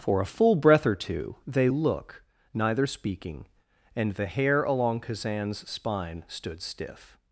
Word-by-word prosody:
For 100 -1 +1
a 95 - 0
full 225 - +4
breath 155 -2 +7
or 110 - +3
two 90 - -6
they 130 -2 +3
look, 145 +4 -1 0.3
neither 110 +5 +1
speaking, 95 - -8 0.5
and 110 -4 -1
the 100 +1 -3
hair 140 +9 +3
along 120 -4 +1
Kazan's 105 -2 -5
spine 85 -7 -6
stood 80 +3 -9
stiff. - - -10
110 Hz, 150 wpm, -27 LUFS, 100-135 Hz, 0.5 s, breath